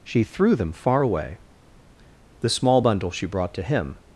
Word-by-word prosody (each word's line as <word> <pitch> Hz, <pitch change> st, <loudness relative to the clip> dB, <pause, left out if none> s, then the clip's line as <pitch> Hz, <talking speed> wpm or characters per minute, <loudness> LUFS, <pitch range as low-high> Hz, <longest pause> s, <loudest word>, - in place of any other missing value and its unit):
She 115 Hz, -, +1 dB
threw 200 Hz, -, +2 dB
them 80 Hz, -, -4 dB
far 130 Hz, +9 st, +1 dB
away. 135 Hz, -, -2 dB, 1.0 s
The 115 Hz, -, 0 dB
small 130 Hz, +2 st, +4 dB
bundle 100 Hz, -7 st, +1 dB
she 90 Hz, -, -5 dB
brought 95 Hz, -2 st, -4 dB
to -, -, -6 dB
him. -, -, -3 dB
120 Hz, 175 wpm, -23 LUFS, 95-130 Hz, 1.0 s, small